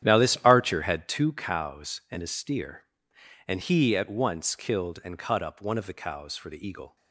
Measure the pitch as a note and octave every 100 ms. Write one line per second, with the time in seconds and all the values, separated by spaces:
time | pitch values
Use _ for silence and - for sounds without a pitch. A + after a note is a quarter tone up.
0 | A2 A2 B2 - A#2+ B2 - E2+ E2 E2
1 | - - D3+ D3 - E2+ D2+ C#2+ D2+ -
2 | _ F2 E2+ - - C#3 C#2 - _ _
3 | _ _ - - - F#2 - F3 C3 F#2+
4 | G#2 G#2 B2 E2 - - - G#2 F2 E2
5 | F2+ F2+ - G#2+ D#2+ - G2+ A2 F#2+ -
6 | E2+ D2 D2 - E2+ D2 G2+ E2+ C#2+ _
7 | _